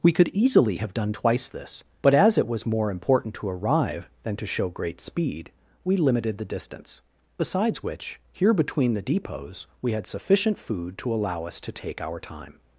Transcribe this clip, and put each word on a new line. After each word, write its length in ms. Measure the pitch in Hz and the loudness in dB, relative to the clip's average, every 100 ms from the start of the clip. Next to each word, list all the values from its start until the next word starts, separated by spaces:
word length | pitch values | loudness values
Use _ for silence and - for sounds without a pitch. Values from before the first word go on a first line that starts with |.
We 80 | 170 | 4
could 180 | 165 214 | 6 4
easily 480 | 190 254 208 113 87 | 4 6 6 4 0
have 180 | 107 | -4
done 180 | - 104 | -2 -4
twice 380 | 104 117 120 - | 0 2 2 -2
this, 340 | - - - - _ | -6 -8 -8 -10 _
but 120 | 139 | 4
as 240 | 139 208 165 | 6 6 4
it 100 | 117 | 0
was 180 | 117 113 | -2 0
more 240 | 110 107 | 0 0
important 440 | 90 - 131 110 - | -2 2 2 2 -6
to 140 | 101 | -6
arrive 580 | 90 107 156 104 78 - _ | -2 0 2 0 -4 -10 _
than 160 | 113 101 | -6 -6
to 80 | 101 | -4
show 240 | - 92 | -2 -4
great 320 | 87 90 - | -4 -6 -2
speed, 500 | - - 160 80 82 _ _ _ | -2 0 -2 -4 -12 _ _ _
we 140 | 180 190 | -2 2
limited 400 | 147 120 110 101 | 2 2 -2 -6
the 80 | 98 | -6
distance; 560 | 95 - - - - _ _ _ - | -6 -6 -8 -10 -12 _ _ _ -4
besides 480 | 160 185 226 165 | -2 0 0 -2
which, 360 | 95 78 - - _ | -6 -8 -12 -14 _
here 220 | - 202 | 2 4
between 400 | 196 156 - 123 | 4 2 2 2
the 80 | 107 | 0
depots 640 | 92 185 - 71 71 92 - _ | 0 -2 -2 -10 -10 -14 -16 _
we 100 | 123 | -4
had 140 | 107 104 | -2 -4
sufficient 520 | - - 196 220 - | -6 2 2 2 -2
food 400 | - 98 87 92 | -4 -4 -4 -6
to 140 | 127 | -4
allow 300 | 113 101 85 | -2 -2 -4
us 160 | 85 - | -6 -6
to 120 | - | -6
take 280 | - 85 - | -8 -8 -6
our 180 | 80 82 | -8 -8
time. 420 | - 78 71 76 _ | -10 -14 -14 -18 _